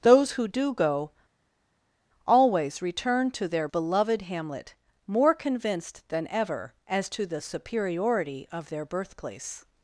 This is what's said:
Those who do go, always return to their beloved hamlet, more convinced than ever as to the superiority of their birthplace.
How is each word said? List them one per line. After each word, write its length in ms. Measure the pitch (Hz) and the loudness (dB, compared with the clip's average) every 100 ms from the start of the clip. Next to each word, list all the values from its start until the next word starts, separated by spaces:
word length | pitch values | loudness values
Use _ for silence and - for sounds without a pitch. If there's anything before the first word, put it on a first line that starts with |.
Those 300 | 233 262 277 | 10 8 8
who 160 | - 220 | -2 -4
do 260 | 240 277 | -2 -2
go, 380 | 247 160 143 151 _ _ _ _ _ _ _ _ _ _ _ - | 0 0 0 -6 _ _ _ _ _ _ _ _ _ _ _ 4
always 540 | 247 262 185 151 - | 6 6 4 0 -4
return 500 | 180 - 254 247 254 | -6 -4 -2 0 0
to 160 | - 180 | -2 -2
their 200 | 165 151 | -2 0
beloved 560 | 170 160 190 214 226 | -2 0 2 2 0
hamlet, 520 | 180 175 156 143 - _ _ _ - | -2 -8 -6 -10 -12 _ _ _ -4
more 260 | 208 294 | 4 4
convinced 760 | 311 285 254 220 180 - - _ | 4 -2 -2 -2 -4 -6 -18 _
than 180 | 160 160 | -6 -2
ever 480 | 220 208 135 110 _ - | -4 -4 -6 -8 _ -4
as 220 | 196 190 | -4 -4
to 140 | - | -6
the 160 | 190 151 | -6 -6
superiority 1040 | - - - 233 190 170 220 226 147 135 - | -6 -10 -6 -4 -2 -2 0 0 -2 -10 -10
of 180 | 170 147 | -12 -8
their 160 | 151 | -8
birthplace. 800 | 151 180 190 - 139 101 - - _ _ | -6 -6 -8 -10 -12 -12 -14 -16 _ _